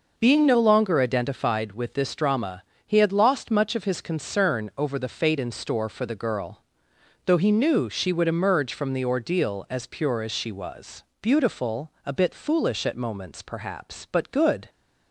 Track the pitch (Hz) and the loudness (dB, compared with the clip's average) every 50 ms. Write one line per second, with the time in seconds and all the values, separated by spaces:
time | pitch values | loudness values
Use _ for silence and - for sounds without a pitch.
0 | _ _ _ _ 226 247 285 302 302 285 247 240 226 220 214 214 220 196 170 143 | _ _ _ _ 4 4 6 6 6 6 4 6 6 6 6 4 4 4 2 2
1 | 127 123 131 123 120 117 131 - - 123 110 110 110 104 98 110 123 117 _ 139 | 2 2 2 0 0 -2 -4 -2 0 0 0 0 -2 -6 -6 -6 -6 -4 _ -4
2 | 139 - - - 156 143 135 123 110 92 92 92 _ _ _ _ _ _ 214 214 | -4 -4 -2 -2 0 0 0 0 -2 -6 -8 -12 _ _ _ _ _ _ 4 4
3 | 214 190 196 202 208 247 277 - - - 220 208 214 - - 220 - 202 180 - | 4 4 4 4 4 4 4 0 -4 0 0 0 0 0 -2 -4 -2 -2 -4 -4
4 | - - 160 151 - - - 208 196 175 131 110 107 104 _ - 151 135 139 135 | -4 -6 -6 -6 -6 -4 0 2 2 2 2 0 -4 -6 _ -4 -4 -2 -2 -4
5 | 120 123 - - 165 156 156 143 123 120 113 - - - 131 110 107 107 - - | -6 -6 -4 0 0 2 2 0 -2 -4 -6 -8 -4 -4 -2 -2 -2 -4 -4 -6
6 | 127 104 113 98 - 113 110 101 90 87 101 _ _ _ _ _ _ _ _ _ | -6 -6 -6 -4 -4 -2 -2 -2 -4 -8 -12 _ _ _ _ _ _ _ _ _
7 | _ _ _ _ _ - 180 160 175 208 208 220 254 330 311 196 127 107 - - | _ _ _ _ _ 2 2 4 4 4 4 4 4 4 2 2 0 0 -4 -4
8 | - 185 180 165 170 165 165 170 185 196 185 156 139 123 - - 143 135 131 131 | -2 -2 0 0 0 2 2 2 2 2 2 2 0 -2 -4 -4 -4 -2 -2 -2
9 | 127 123 127 127 113 - 180 185 147 107 101 98 - _ - 143 - _ - - | 0 0 -2 -2 -2 -2 0 0 0 0 -2 -6 -6 _ -6 -6 -6 _ -6 -2
10 | 156 139 123 113 110 113 - - - 117 101 95 92 82 65 - - - - - | -2 0 0 -2 -2 -4 -6 -6 -6 -6 -6 -6 -8 -8 -10 -12 -16 -18 -20 -20
11 | _ _ _ _ - 214 269 311 277 220 - - 131 113 110 123 156 - _ _ | _ _ _ _ 0 2 4 4 4 2 0 -2 -4 -4 -2 -4 -6 -10 _ _
12 | _ 143 139 - 185 165 - - - - 311 330 247 143 107 - - 135 - 120 | _ -6 0 0 0 0 0 -6 -4 -2 0 0 0 0 -2 -2 -4 -4 -4 -2
13 | 123 117 107 98 95 82 - - - - - 104 107 104 90 - - - - - | -6 -4 -4 -6 -10 -12 -14 -16 -12 -10 -10 -8 -8 -8 -10 -10 -14 -16 -16 -18
14 | - _ - 175 - - - 269 330 262 131 98 101 - _ _ _ _ _ _ | -14 _ -4 -4 -4 0 0 2 2 2 0 -2 -8 -16 _ _ _ _ _ _
15 | _ _ | _ _